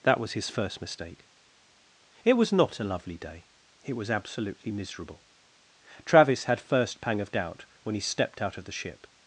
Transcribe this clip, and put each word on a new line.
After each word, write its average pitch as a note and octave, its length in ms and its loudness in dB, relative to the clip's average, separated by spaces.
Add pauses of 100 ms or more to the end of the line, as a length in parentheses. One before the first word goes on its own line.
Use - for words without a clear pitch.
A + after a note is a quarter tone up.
That C3 160 6
was A2 140 -6
his A2 160 -4
first - 320 -4
mistake. E2+ 440 -12 (960)
It A#3+ 100 6
was A#3 180 4
not F3+ 280 4
a A#2 40 -4
lovely F2+ 340 -6
day. E2 280 -14 (380)
It C#3 100 -6
was A2 160 -6
absolutely G#2+ 640 -6
miserable. F#2+ 520 -10 (840)
Travis C#3+ 380 6
had B2 160 0
first - 420 0
pang A2 180 -2
of G2 120 -6
doubt F2 340 -6 (180)
when A2 120 -4
he G2+ 60 -4
stepped - 400 -4
out G2 160 -4
of F#2 80 -14
the G2 60 -12
ship. - 360 -12 (180)